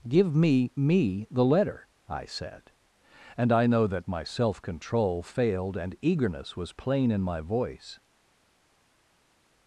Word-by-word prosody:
"Give 170 +4 +4
me 135 -7 +4
me 140 - +2
the 125 -1 +2
letter," 155 +11 +2 0.2
I - - -8
said; - - -11 0.7
and 120 0 +2
I 115 +1 +5
know 115 -2 +5
that 95 -4 -4
my 85 -4 -5
self 110 - -2
control 90 0 -2
failed, 95 -3 -2
and 95 -1 -6
eagerness 125 - -1
was 85 -2 -8
plain 130 -2 0
in 100 -3 0
my 90 -4 -3
voice. 110 +10 -5
115 Hz, 135 wpm, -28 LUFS, 95-130 Hz, 0.7 s, I